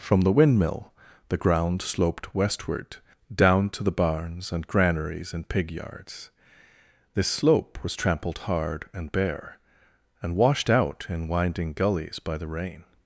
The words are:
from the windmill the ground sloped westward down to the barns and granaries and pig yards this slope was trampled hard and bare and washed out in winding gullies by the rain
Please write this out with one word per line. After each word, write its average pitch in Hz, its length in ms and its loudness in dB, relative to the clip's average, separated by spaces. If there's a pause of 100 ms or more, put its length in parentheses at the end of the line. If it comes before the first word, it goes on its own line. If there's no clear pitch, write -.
from 98 200 4
the 92 100 4
windmill 120 600 4 (380)
the 87 80 -2
ground 87 440 2
sloped - 540 -2
westward - 640 -4 (360)
down 95 360 6
to - 140 -8
the 98 100 2
barns 85 580 -2
and 82 160 -4
granaries 85 640 0
and 85 160 -6
pig 85 240 -2
yards - 600 -12 (840)
this 95 160 0
slope - 520 2
was - 140 -6
trampled 85 440 -2
hard 80 540 -4
and 85 180 -8
bare 92 480 -4 (640)
and 87 140 -4
washed 127 340 2
out 110 380 0
in 82 220 -4
winding 85 440 0
gullies 90 460 -2
by 80 180 -6
the 80 100 -8
rain 80 360 -8 (220)